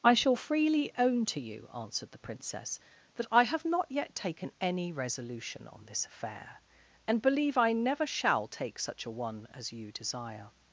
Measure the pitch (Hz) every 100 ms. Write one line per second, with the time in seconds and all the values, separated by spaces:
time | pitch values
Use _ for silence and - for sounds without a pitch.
0 | 240 240 277 247 - 302 311 311 285 -
1 | 247 247 226 151 113 107 113 120 110 -
2 | 107 - - 123 - 107 110 - - -
3 | _ - 233 226 240 302 330 339 - 269
4 | - - 190 165 185 _ 185 180 175 151
5 | 127 - 120 120 - - 113 101 104 107
6 | - - 110 104 - - _ - - _
7 | - 226 269 277 294 262 226 226 240 285
8 | 302 - 220 131 110 - 123 - - -
9 | 120 113 117 110 110 135 117 117 107 -
10 | 110 127 117 107 104 _ _